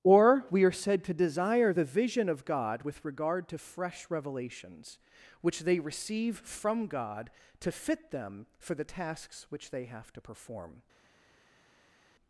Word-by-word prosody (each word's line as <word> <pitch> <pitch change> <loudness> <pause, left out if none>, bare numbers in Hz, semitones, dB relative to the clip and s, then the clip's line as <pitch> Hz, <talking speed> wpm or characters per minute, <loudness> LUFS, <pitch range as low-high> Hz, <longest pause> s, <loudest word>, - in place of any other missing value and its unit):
Or 225 +8 +10
we 190 +2 +4
are 185 - +9
said 185 +1 0
to 185 -2 -3
desire 185 +6 +3
the 175 -2 +3
vision 215 - +1
of 140 -5 -3
God 135 -5 -2
with 145 +1 -8
regard 160 +4 -3
to 160 - -9
fresh 180 +2 -8
revelations, 125 - -8 0.4
which 170 -1 0
they 180 +1 +3
receive 215 +8 -4
from 215 +1 -2
God 115 - -7 0.3
to 175 - -2
fit 315 - -4
them 100 +2 -9
for 175 - -5
the 150 - -4
tasks 160 -2 -9
which 145 - -12
they 125 -2 -6
have 115 -3 -16
to - - -17
perform. - - -15
175 Hz, 150 wpm, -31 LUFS, 145-195 Hz, 0.4 s, Or